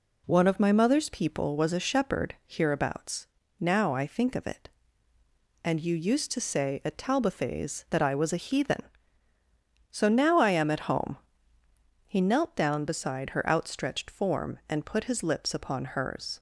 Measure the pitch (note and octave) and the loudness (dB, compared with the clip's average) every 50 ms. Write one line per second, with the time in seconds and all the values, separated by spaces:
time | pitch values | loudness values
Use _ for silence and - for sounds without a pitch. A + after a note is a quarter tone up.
0 | _ _ _ _ _ - D#3+ F3+ F3+ F#3+ F#3+ - G#3+ G3+ G#3 G#3+ A3+ A#3 C#4 D4+ | _ _ _ _ _ 2 4 6 6 6 4 4 4 4 6 6 6 6 4 2
1 | D4+ - - - F3 D3+ - - - D3 D3 D3 D#3+ E3 E3+ F3+ - - - C4+ | 2 -2 -4 -2 -2 -2 -2 -2 -2 -2 0 0 0 0 0 -2 -2 0 0 0
2 | C#4 - - - - - - _ _ _ - - E3 D3+ C#3+ C#3 C#3 C3 - - | 0 0 -2 -2 -2 -4 -6 _ _ _ -2 0 0 0 2 0 -2 -4 -4 -8
3 | _ - - - - _ _ _ _ _ _ _ E3 E3+ F#3 G#3+ G#3+ E3 B2+ C3 | _ -10 -10 -10 -10 _ _ _ _ _ _ _ -2 0 2 2 2 0 0 -2
4 | C#3 D3 - - A#3+ B3+ - - - - - - _ - _ _ _ _ _ _ | -4 -4 -2 -2 -2 -2 -2 -4 -6 -6 -10 -10 _ -20 _ _ _ _ _ _
5 | _ _ _ _ _ _ _ _ _ _ _ _ - E3+ E3 D#3+ D#3 E3+ E3+ E3 | _ _ _ _ _ _ _ _ _ _ _ _ -2 -2 -2 0 0 -2 -2 -2
6 | D#3+ F#3+ B3+ D4 - - - A#3+ - - - D3+ C#3 C3+ C#3 - _ D#3 - - | 0 0 0 0 -2 -4 -6 -6 -6 -2 -2 0 0 0 -4 -4 _ -6 -6 -4
7 | - - C4 C#4 A3+ F#3+ - - C#3 A#2 - D#2 E2 - - - - _ - E3 | -4 0 0 2 2 0 0 -2 -4 -4 -2 -4 -6 -6 -8 -10 -6 _ 0 0
8 | D3+ C#3 C#3 C#3 D#3+ D#3 F3+ F3 - - C4+ C#4 C#4 - - - - - _ _ | 2 2 2 0 0 0 -2 -6 -4 -2 0 0 0 0 -2 -4 -4 -16 _ _
9 | _ _ _ _ _ _ _ _ _ _ _ _ _ _ _ _ _ _ - - | _ _ _ _ _ _ _ _ _ _ _ _ _ _ _ _ _ _ -2 2
10 | G#3 G#3 A3 B3 C#4+ D#4+ E4+ E4+ B3 G#3 F#3 D#3+ D#3 D3+ D3+ D3+ - - C3+ - | 2 4 6 6 6 6 6 6 6 4 4 2 2 2 0 -2 0 -2 0 0
11 | - - - - _ _ _ _ _ _ _ _ _ _ _ _ _ _ _ _ | 0 -4 -8 -12 _ _ _ _ _ _ _ _ _ _ _ _ _ _ _ _
12 | _ _ - G3 F#3 F#3+ A3+ C#4+ E4+ - _ - E3 D3 D3 D3 D3 D3 D#3+ - | _ _ 0 0 2 4 4 2 2 0 _ 0 0 0 0 0 -2 -4 -6 -4
13 | - D3+ C3 C3 C3+ C#3 - C#3+ - - D#3+ D#3+ - - - - - C3 - - | -4 -6 -6 -4 -8 -4 -4 -2 2 2 2 0 0 -4 -8 -6 -6 -6 -6 -6
14 | - - - - G#3 F#3+ D#3 - D2+ - - - _ - D#3 D3+ - - - G#3+ | -10 -12 -6 -4 -2 0 0 -2 -2 -6 -8 -10 _ -4 -4 -4 -4 -4 -4 -4
15 | - - B3 - - D#3+ C#3+ - - - - D3+ - - C#3 B2+ C#3 C3+ - C#3 | -2 -2 -4 -2 0 -2 -2 -2 -2 -6 -8 -6 -6 -6 -6 -6 -6 -6 -6 -6
16 | C3 - G1+ - - - - - | -6 -6 -8 -10 -10 -12 -10 -10